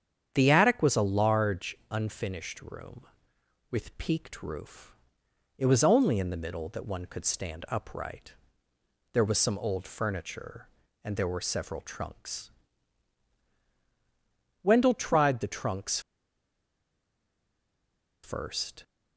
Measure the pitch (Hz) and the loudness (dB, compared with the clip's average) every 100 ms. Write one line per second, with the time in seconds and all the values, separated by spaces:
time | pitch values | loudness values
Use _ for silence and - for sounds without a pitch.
0 | _ _ _ - 135 156 226 - 147 120 | _ _ _ 4 6 8 6 4 2 4
1 | 101 101 107 110 104 92 - - _ 110 | 2 4 4 4 2 -2 -6 -14 _ -4
2 | 107 - 104 90 - - - - - - | -4 -4 -6 -6 -10 -14 -14 -14 -14 -16
3 | - _ _ _ _ _ _ 120 - - | -20 _ _ _ _ _ _ -6 -6 -10
4 | - 160 - - 82 78 - - - _ | -4 -4 -4 -12 -8 -8 -10 -20 -20 _
5 | _ _ _ _ _ - 131 127 151 247 | _ _ _ _ _ -2 4 6 6 6
6 | 240 107 90 87 82 87 80 110 107 92 | 4 2 0 -4 -6 -6 -6 -8 -6 -8
7 | 90 - - - 87 80 - 110 - - | -6 -6 -6 -6 -8 -10 -6 -6 -6 -10
8 | 78 - - - _ _ _ _ _ _ | -10 -12 -20 -20 _ _ _ _ _ _
9 | _ 123 104 104 - 98 113 92 - - | _ 0 2 2 0 -2 -2 -4 -6 -4
10 | 107 92 - - - - - _ _ _ | -2 -2 -8 -12 -12 -14 -20 _ _ _
11 | 107 104 90 90 - 87 - 76 - - | -6 -2 -2 -2 -4 -6 -6 -10 -10 -10
12 | 80 - - - - _ _ _ _ _ | -10 -10 -12 -12 -14 _ _ _ _ _
13 | _ _ _ _ _ _ _ _ _ _ | _ _ _ _ _ _ _ _ _ _
14 | _ _ _ _ _ _ 180 233 254 233 | _ _ _ _ _ _ 4 6 6 2
15 | - 160 143 127 - - - 95 - - | 2 4 4 2 -4 -4 -4 -4 -4 -8
16 | - _ _ _ _ _ _ _ _ _ | -8 _ _ _ _ _ _ _ _ _
17 | _ _ _ _ _ _ _ _ _ _ | _ _ _ _ _ _ _ _ _ _
18 | _ _ - - - - - - - _ | _ _ -10 -8 -6 -6 -8 -12 -20 _
19 | _ | _